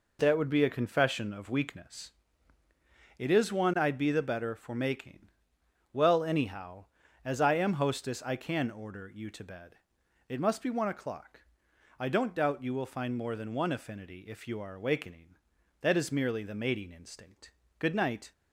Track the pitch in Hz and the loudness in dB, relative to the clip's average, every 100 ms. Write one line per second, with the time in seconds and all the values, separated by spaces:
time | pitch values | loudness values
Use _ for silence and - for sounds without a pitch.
0 | _ - 147 156 143 147 143 131 120 - | _ 2 4 4 2 4 4 2 0 4
1 | 135 - 104 101 104 135 139 90 85 - | 2 2 -6 -6 -2 -2 -2 -8 -16 -16
2 | - _ _ _ _ _ _ _ _ _ | -16 _ _ _ _ _ _ _ _ _
3 | - - 127 202 214 196 185 175 151 131 | -20 -6 4 4 4 2 2 4 2 2
4 | 147 151 135 117 117 113 - 120 131 131 | 2 2 0 -2 -2 -6 -6 -2 -2 -2
5 | - - - _ _ _ _ _ _ 127 | -8 -20 -20 _ _ _ _ _ _ 4
6 | 160 165 160 160 113 98 90 95 - _ | 6 6 4 2 0 -4 -12 -14 -20 _
7 | _ _ 131 127 147 160 190 156 143 131 | _ _ -6 4 4 6 2 2 2 2
8 | - 120 127 131 - 165 120 107 107 98 | -4 -6 -4 -6 -2 -2 -2 -4 -12 -12
9 | 98 98 107 - 95 90 87 _ _ _ | -14 -10 -10 -10 -14 -14 -18 _ _ _
10 | _ _ _ 127 190 220 262 233 208 - | _ _ _ 0 0 0 -4 -2 -2 -4
11 | 139 90 - - _ _ _ _ _ _ | -8 -10 -14 -20 _ _ _ _ _ _
12 | 127 190 247 170 147 139 127 127 127 131 | 0 2 0 2 0 2 -2 -2 -4 -4
13 | 123 123 117 110 110 117 175 127 - 104 | -2 -2 -2 -4 -4 -2 -2 -2 -6 -12
14 | 90 90 107 107 - 110 98 95 117 151 | -12 -16 -14 -12 -8 -6 -8 -6 -2 -2
15 | 92 82 82 92 _ _ _ _ 151 175 | -4 -16 -20 _ _ _ _ _ 2 2
16 | 147 139 131 113 104 104 123 113 92 85 | 2 0 0 -2 -6 -4 -2 -2 -6 -14
17 | 87 - 95 _ - _ _ _ 165 196 | -18 -18 -20 _ -20 _ _ _ -2 0
18 | 156 113 - _ _ | 0 -2 -10 _ _